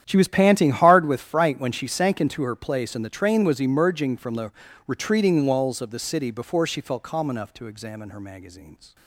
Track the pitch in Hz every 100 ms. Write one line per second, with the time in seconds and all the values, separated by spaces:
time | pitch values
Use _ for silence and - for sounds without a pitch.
0 | - 190 185 - 196 202 156 123 170 180
1 | 151 131 - 156 165 135 127 - 127 -
2 | 185 190 147 - 127 113 - 135 117 117
3 | 110 - 202 220 190 127 131 139 175 156
4 | 139 120 123 113 107 _ - - - 127
5 | - 214 196 165 139 131 131 120 120 117
6 | - 160 127 110 120 170 160 - - 123
7 | - 160 151 117 101 - 117 107 113 107
8 | 104 104 98 95 92 90 78 - - _